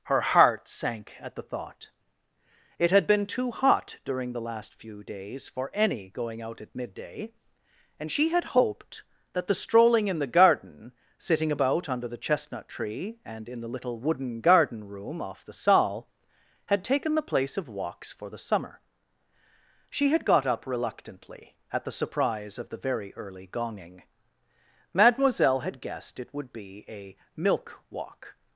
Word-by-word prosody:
Her - - +1
heart - - +5
sank 110 -3 0
at - - -11
the - - -8
thought. - - -10 0.9
It 170 0 +3
had 200 -2 +6
been 205 +1 +3
too 250 +4 0
hot 270 +3 +2
during 130 -2 -4
the 120 - -5
last 115 -2 -5
few 105 -2 -14
days 100 +7 -6
for 130 +1 -6
any 195 - 0
going 115 +2 -7
out 115 0 -10
at 105 - -17
midday, 125 - -9 0.7
and - - -5
she 305 +2 +3
had 350 +1 -1
hoped 435 -4 0 0.3
that 180 0 -3
the 200 - +3
strolling 230 +1 +6
in 185 -4 -1
the 145 -2 -2
garden, 125 - +4 0.3
sitting 160 -2 +1
about 150 +4 0
under 125 -2 -4
the 120 0 -9
chestnut 150 -5 -2
tree 195 - -7
and 110 0 -11
in 120 -1 -9
the 115 - -8
little 120 -1 -7
wooden 130 -4 -3
garden 150 - +4
room 100 0 -9
off - - -10
the - - -14
saal - - +3 0.6
had 200 -2 0
taken 285 +6 0
the 310 - +2
place 135 - +1
of 185 -9 -5
walks 95 -4 -6
for - - -12
the - - -11
summer. - - +1 1.1
She 285 0 +2
had 325 +3 +1
got 135 - +4
up 125 -3 -1
reluctantly, 125 -2 -8
at - - -3
the - - -5
surprise 105 -1 -1
of 120 - -9
the 115 - -8
very 110 -7 -4
early 95 -2 -12
gonging. 95 -5 -8 0.9
Mademoiselle 235 - +5
had 130 0 -7
guessed - - -6
it 125 - -10
would 145 -3 -8
be 100 -2 -13
a 100 -3 -13 0.2
"milk - - -2
walk." - - -11
130 Hz, 165 wpm, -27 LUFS, -, 1.1 s, had